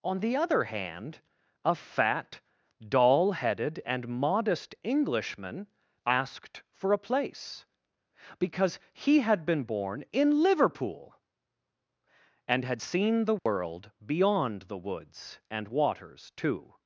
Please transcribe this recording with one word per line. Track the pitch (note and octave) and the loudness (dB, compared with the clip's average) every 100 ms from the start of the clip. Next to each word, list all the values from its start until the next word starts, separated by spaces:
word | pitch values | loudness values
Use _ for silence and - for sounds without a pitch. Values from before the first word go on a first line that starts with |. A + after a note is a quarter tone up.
On | F3+ F#3+ | -2 -2
the | A3 | 0
other | B3+ - A#3+ | 0 2 0
hand, | A2+ A2 F#2 E2+ A#2+ - _ _ _ _ | 0 -4 -6 -8 -12 -14 _ _ _ _
a | D#3 | -2
fat, | F3 - - A2 C#3+ - - _ _ _ _ A2 | -2 -2 0 2 0 -6 -20 _ _ _ _ 0
dull | C3 B2 C#3 F#3+ | 6 6 6 4
headed, | F3 A#2+ G2+ C3 D#3+ | 0 -2 -2 -4 -6
and | - B2+ A#2+ | -6 -6 -4
modest | A#2+ C#3+ G3+ G#3+ F3 - - | -2 0 0 0 -2 -4 -10
Englishman | G#3 C#4+ A#3 A#2 - - F#2+ C3+ G3+ _ _ _ | -2 0 2 0 -2 -10 -10 -10 -12 _ _ _
asked | - B2+ C3 - - - _ | 0 0 0 -12 -20 -20 _
for | _ F#3+ | _ 0
a | G3+ | 0
place, | - C4 C4+ - - - _ _ _ _ _ _ - - | 0 -2 -2 -8 -16 -16 _ _ _ _ _ _ -20 -4
because | F3+ - F#3+ - _ | -4 0 0 0 _
he | - - D4+ | -4 4 4
had | A3 G3+ D3+ | 4 0 2
been | D#3+ | 0
born | A2+ G#2+ G2 A2+ - | 0 -2 -2 -6 -4
in | B3+ D4 D4 | 2 4 4
Liverpool! | F4+ E4+ A3 - A#2+ D2 C#2+ _ _ _ _ _ _ _ _ _ _ _ _ _ - | 4 6 4 2 -6 -6 -16 _ _ _ _ _ _ _ _ _ _ _ _ _ -2
and | B2+ | -2
had | B2+ A#2+ | 0 -6
seen | - F3+ G#3 A3+ A3 | -2 0 2 2 0
the | G#3+ | 0
world | A2+ G2 F2 E2+ G2+ _ G#2+ | 0 -2 -4 -8 -16 _ -6
beyond | D#3+ G3 G3+ B2+ G2+ - | 2 2 2 0 -4 -10
the | G2 | -10
woods | F#2+ F2 D#2 - - - _ | -6 -8 -8 -20 -20 -20 _
and | A2 G#2 | -8 -4
waters, | B2+ C#3+ G2 E2+ - - - | 0 0 -2 -12 -20 -20 -4
too! | D#3 F#2+ C#2 _ | -4 -4 -8 _